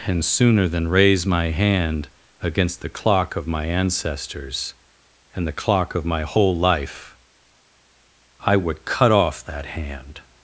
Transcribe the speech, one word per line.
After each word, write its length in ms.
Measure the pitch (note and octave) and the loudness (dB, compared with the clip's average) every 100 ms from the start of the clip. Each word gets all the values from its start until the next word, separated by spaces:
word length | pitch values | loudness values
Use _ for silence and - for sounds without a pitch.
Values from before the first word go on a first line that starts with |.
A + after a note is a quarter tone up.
| - | -2
And 180 | F2 | -2
sooner 440 | - - B2 G#2+ F2+ | -2 2 4 4 2
than 200 | E2+ E2 | 0 2
raise 380 | F#2 G2 F#2+ F2 | 4 6 4 2
my 240 | F2 E2 | 0 0
hand 580 | D#2+ G#2 F#2+ E2 D#2 C#2 _ _ _ | 0 2 2 0 -4 -6 _ _ _
against 400 | F2 D#2+ F2+ - | -4 0 -2 -2
the 80 | D#2 | -10
clock 480 | - A2+ G2 F2 F2+ | -2 0 2 0 -6
of 100 | D#2+ | -4
my 200 | D#2+ D#2 | -4 -2
ancestors, 1080 | F2 F#2 - E2 C#2 - - C2+ C2+ - - _ _ _ _ _ - | 0 0 -2 -4 -6 -10 -12 -10 -10 -10 -14 _ _ _ _ _ -6
and 100 | E2 | -4
the 60 | |
clock 420 | - - G2 F2+ | -2 0 0 0
of 120 | F2 E2 | -4 -2
my 160 | D#2+ | -4
whole 340 | D#2 A2 G2 F2 | 0 2 2 4
life, 600 | F2+ E2 C#2 - - - _ _ _ _ _ _ _ _ _ _ _ _ | 2 2 -2 -12 -20 -20 _ _ _ _ _ _ _ _ _ _ _ _
I 160 | - G2+ | 0 2
would 280 | E2+ D2+ | 0 -6
cut 280 | - - A#2+ | -6 2 4
off 320 | G#2+ E2 - | 6 2 -2
that 220 | - D2 C#2+ | -12 -12 -10
hand!' 560 | E2+ D2 C#2 C2+ C#2+ _ _ | -8 -8 -10 -14 -20 _ _